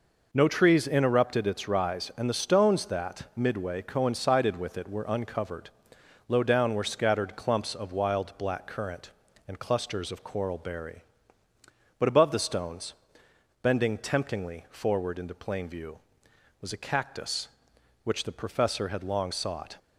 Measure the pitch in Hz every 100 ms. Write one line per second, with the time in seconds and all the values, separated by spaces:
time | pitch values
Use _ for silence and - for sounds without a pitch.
0 | _ _ _ 135 151 - 180 165 135 143
1 | 131 120 123 120 101 95 - 98 90 90
2 | - - 120 113 - 185 214 196 - 90
3 | 90 - - - 123 104 92 90 - 135
4 | 127 117 - 131 117 87 87 - 90 104
5 | 107 113 113 - 104 82 - _ _ -
6 | - - - 123 123 123 117 107 101 -
7 | 113 107 98 - - 113 - - 98 92
8 | 101 98 92 - 98 90 - - 98 87
9 | - _ _ _ - 95 - 120 - 101
10 | 87 92 - 104 95 87 90 85 80 -
11 | _ _ _ _ _ _ - _ _ _
12 | 123 131 160 117 - 98 87 82 - -
13 | _ _ _ _ _ _ 123 127 117 104
14 | - 139 139 107 87 85 - - 113 101
15 | 90 87 87 87 - 98 87 85 80 76
16 | _ _ _ _ _ _ 98 107 - 139
17 | 127 - - - - _ _ _ _ _
18 | - - - - 113 - 117 - 95 98
19 | 92 101 92 90 104 80 - - _